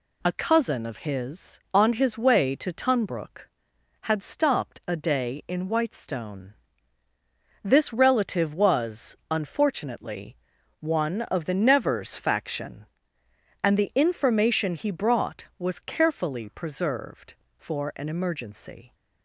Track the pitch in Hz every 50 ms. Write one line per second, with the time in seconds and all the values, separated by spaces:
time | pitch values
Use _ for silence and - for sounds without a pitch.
0 | _ _ _ _ _ 175 - - - - 320 330 262 - 139 120 113 117 110 -
1 | - 151 139 131 123 127 160 - - - - _ _ _ - 196 214 226 233 220
2 | 269 247 - - 226 262 247 190 139 131 135 - - 185 170 - - 254 254 240
3 | 220 - 127 110 - - _ - - _ _ _ _ _ _ _ _ _ _ _
4 | - - 214 202 - - - _ 320 294 240 131 107 _ _ - _ - 175 156
5 | - 165 147 135 127 120 131 147 _ - 185 180 185 185 214 226 233 220 - -
6 | - - 147 123 113 107 101 95 92 98 107 _ _ _ _ _ _ _ _ _
7 | _ _ _ _ _ _ _ _ _ _ _ _ - 196 233 302 302 - - 220
8 | 262 262 262 226 196 - - 185 165 151 151 165 202 196 156 127 117 113 107 -
9 | - - - _ _ _ 160 160 151 - - - 294 285 - - 160 139 120 -
10 | - - 107 104 101 113 - _ _ _ _ _ _ _ _ _ - 156 160 156
11 | 151 151 180 214 233 - - 175 151 - 180 190 214 247 277 277 208 165 123 107
12 | 95 - - - - 156 113 104 _ - - - 110 101 110 110 107 _ _ _
13 | _ _ _ _ _ _ _ _ _ _ _ _ - 202 202 196 202 - _ 262
14 | 302 349 349 - - 254 226 214 214 240 226 - - 185 175 151 - 214 180 151
15 | 196 226 247 208 110 78 - - - _ _ _ 180 180 180 - _ - - -
16 | 320 330 - - 185 151 131 120 110 104 _ - - 156 139 - 180 156 131 113
17 | - - - - - - - _ _ _ _ _ - - 160 143 143 147 - -
18 | 151 156 160 175 185 180 165 - 120 104 104 - - - 110 - 127 123 _ _
19 | _ _ _ _